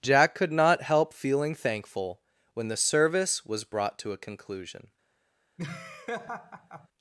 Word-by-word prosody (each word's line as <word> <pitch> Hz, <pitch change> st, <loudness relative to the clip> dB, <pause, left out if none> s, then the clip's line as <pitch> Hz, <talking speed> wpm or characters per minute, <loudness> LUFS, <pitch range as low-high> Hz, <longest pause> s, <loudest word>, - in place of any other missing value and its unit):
Jack 135 Hz, +5 st, +6 dB
could 190 Hz, -4 st, -1 dB
not 160 Hz, +2 st, +5 dB
help 155 Hz, +1 st, +2 dB
feeling 145 Hz, +2 st, -1 dB
thankful 100 Hz, -, -6 dB, 0.3 s
when 115 Hz, -1 st, -6 dB
the 110 Hz, -, -5 dB
service 165 Hz, +5 st, +3 dB
was 110 Hz, -1 st, -5 dB
brought 105 Hz, -2 st, -4 dB
to 105 Hz, -, -7 dB
a -, -, -12 dB
conclusion. 100 Hz, -4 st, -14 dB
135 Hz, 120 wpm, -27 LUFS, 105-155 Hz, 0.3 s, Jack